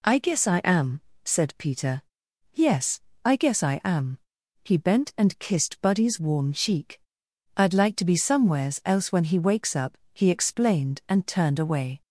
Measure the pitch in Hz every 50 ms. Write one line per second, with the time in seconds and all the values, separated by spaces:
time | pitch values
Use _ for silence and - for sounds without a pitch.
0 | - 214 247 269 - 359 330 - - 220 175 175 - - 185 170 135 131 127 151
1 | _ - - - _ - - - 160 139 - _ - 147 131 - - 131 131 139
2 | _ _ _ _ _ _ _ _ _ _ _ - 320 302 180 131 - - - -
3 | - - - _ _ 233 269 254 - 285 220 - 180 139 139 - - 196 180 151
4 | 135 131 131 _ _ _ _ _ _ _ _ _ _ - 196 156 - 180 202 247
5 | 294 - _ - 214 190 - _ - - 202 160 - - - _ - 196 196 214
6 | 226 240 220 - 160 151 151 147 139 139 143 - - - 196 151 - _ - _
7 | _ _ _ _ _ _ _ _ _ _ _ - 196 185 190 196 202 214 208 -
8 | 185 170 175 165 - - 277 285 247 190 156 139 135 139 139 - _ 180 190 196
9 | 185 - - 180 165 156 185 185 165 196 208 220 - - - 147 131 131 - _
10 | _ _ _ - 196 185 175 - - - - - 240 233 196 151 135 135 139 -
11 | _ - 190 196 185 - - 185 170 147 143 151 160 156 160 143 131 127 131 -
12 | _ _